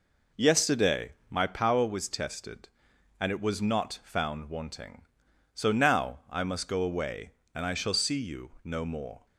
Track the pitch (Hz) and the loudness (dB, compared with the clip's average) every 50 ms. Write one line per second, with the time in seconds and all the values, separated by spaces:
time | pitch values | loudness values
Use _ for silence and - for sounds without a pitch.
0 | _ _ _ _ _ _ _ - 117 147 160 - - - 143 117 107 90 73 62 | _ _ _ _ _ _ _ 4 6 6 6 6 4 2 4 4 6 4 4 2
1 | 58 - - _ _ _ - 92 92 92 - - 117 113 120 123 123 113 104 98 | -2 -8 -14 _ _ _ 0 0 0 0 0 0 2 4 4 4 2 2 0 -4
2 | - - - - 80 - - - - - - - - _ _ _ _ _ _ _ | -4 -6 -4 -4 -4 -4 -6 -10 -12 -14 -16 -16 -18 _ _ _ _ _ _ _
3 | _ _ _ _ 95 95 101 98 101 107 101 92 104 107 113 107 92 - - - | _ _ _ _ -2 -2 -2 0 0 0 0 2 0 2 2 2 0 -2 -8 -16
4 | - - - 92 80 76 76 76 76 73 80 80 78 76 - - 55 50 - - | -16 -4 -2 0 0 0 -2 -6 -8 -8 -6 -6 -6 -8 -10 -12 -14 -14 -14 -20
5 | - _ _ _ _ _ _ _ _ _ _ - - 110 107 117 143 147 127 85 | -20 _ _ _ _ _ _ _ _ _ _ 0 0 2 4 4 4 4 4 4
6 | 65 64 64 - _ - - 87 92 92 92 87 - - 98 92 92 90 87 87 | 0 -2 -8 -14 _ -8 -4 -4 -2 -2 -4 -4 -4 -2 0 0 0 0 0 -2
7 | 78 67 58 50 57 - _ _ _ _ _ 78 87 90 90 87 - 107 95 - | -2 -4 -4 -8 -12 -14 _ _ _ _ _ -6 -4 -4 -4 -2 -2 0 0 0
8 | - - 143 139 123 90 71 64 64 - - - _ 82 82 82 82 82 82 78 | 0 0 -2 -4 -4 -6 -8 -8 -10 -14 -18 -16 _ -6 -4 -4 -2 -2 -4 -6
9 | 67 62 - - _ _ _ | -6 -10 -12 -16 _ _ _